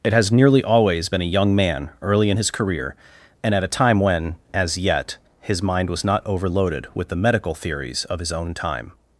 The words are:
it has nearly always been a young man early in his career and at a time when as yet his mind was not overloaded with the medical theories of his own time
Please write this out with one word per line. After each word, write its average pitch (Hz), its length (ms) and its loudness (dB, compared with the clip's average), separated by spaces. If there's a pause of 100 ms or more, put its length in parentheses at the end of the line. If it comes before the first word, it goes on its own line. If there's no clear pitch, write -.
it 104 100 0
has 107 180 2
nearly 135 320 6
always 98 460 2
been 92 140 -2
a 87 40 -2
young 98 300 2
man 82 360 0 (100)
early 104 300 2
in 98 60 2
his 104 160 -2
career 80 440 -4 (480)
and 110 120 0
at 95 100 0
a 92 40 -4
time 120 300 2
when 82 380 0 (160)
as 90 240 -2
yet 87 400 -2 (240)
his 95 220 -2
mind 92 260 0
was 87 160 -6
not 104 220 0
overloaded 92 680 -2
with 85 140 -6
the 87 80 -6
medical 107 380 0
theories 69 520 -8
of 85 140 -8
his 82 120 -6
own 85 200 -6
time 65 400 -8 (280)